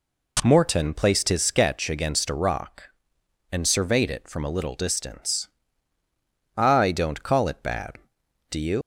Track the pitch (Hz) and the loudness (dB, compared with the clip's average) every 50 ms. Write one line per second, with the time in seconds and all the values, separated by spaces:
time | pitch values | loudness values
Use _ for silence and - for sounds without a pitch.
0 | _ _ _ _ _ _ _ _ - 113 139 170 165 - - 85 78 76 78 - | _ _ _ _ _ _ _ _ 2 4 6 6 4 2 0 -2 -2 -2 -2 2
1 | - 104 98 - - - 92 82 - - - - 113 73 69 - - - 80 73 | 2 2 2 2 0 0 0 0 0 0 2 2 2 2 0 -4 -4 -6 -4 -2
2 | 78 78 73 - - - 69 73 90 98 76 - - - _ - - - _ _ | -2 -2 -2 -2 -4 -4 -4 0 0 0 0 -2 -6 -12 _ -20 -20 -20 _ _
3 | _ _ _ _ _ _ _ _ _ _ - 90 82 - - 101 95 87 117 131 | _ _ _ _ _ _ _ _ _ _ -6 -2 0 0 0 0 0 2 2 0
4 | 117 71 69 - _ - - 85 73 71 82 92 80 71 65 - 90 85 - - | 2 0 -4 -10 _ -10 -8 -6 -4 -2 -2 -4 -4 -4 -6 -4 -4 -2 -2 -4
5 | - 65 - - _ - - - - _ _ _ _ _ _ _ _ _ _ _ | -6 -10 -16 -10 _ -6 -6 -6 -6 _ _ _ _ _ _ _ _ _ _ _
6 | _ _ _ _ _ _ _ _ _ _ _ - 113 127 139 135 107 92 85 82 | _ _ _ _ _ _ _ _ _ _ _ 2 4 4 6 6 4 2 2 0
7 | 85 80 76 - _ - 135 135 113 78 - _ - - 58 - 98 - - - | 0 -2 -2 -6 _ 0 2 2 2 0 -2 _ -6 -6 -6 -6 -8 -12 -16 -18
8 | _ _ _ _ _ _ _ _ _ _ - 78 76 80 92 123 - | _ _ _ _ _ _ _ _ _ _ -6 -4 -2 -2 -2 -2 -2